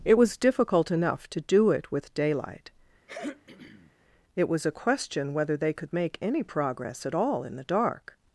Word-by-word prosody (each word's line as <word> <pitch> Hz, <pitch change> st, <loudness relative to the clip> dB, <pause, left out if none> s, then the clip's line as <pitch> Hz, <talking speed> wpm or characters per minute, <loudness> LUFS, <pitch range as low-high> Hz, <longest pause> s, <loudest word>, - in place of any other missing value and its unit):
It 220 Hz, -, +7 dB
was 235 Hz, -2 st, +5 dB
difficult 235 Hz, -, +3 dB
enough 165 Hz, 0 st, 0 dB
to 170 Hz, -, -5 dB
do 200 Hz, +7 st, +5 dB
it -, -, -1 dB
with 140 Hz, -, -5 dB
daylight: 150 Hz, -3 st, -2 dB, 1.6 s
it 175 Hz, -, +1 dB
was 165 Hz, -1 st, -1 dB
a 155 Hz, -, 0 dB
question 195 Hz, -, -1 dB
whether 150 Hz, 0 st, 0 dB
they 155 Hz, +1 st, 0 dB
could 155 Hz, +1 st, -12 dB
make 170 Hz, -2 st, -2 dB
any 265 Hz, +11 st, -1 dB
progress 130 Hz, -, -4 dB
at -, -, -5 dB
all -, -, 0 dB
in -, -, -11 dB
the -, -, -12 dB
dark. -, -, -1 dB
165 Hz, 175 wpm, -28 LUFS, 150-210 Hz, 1.6 s, It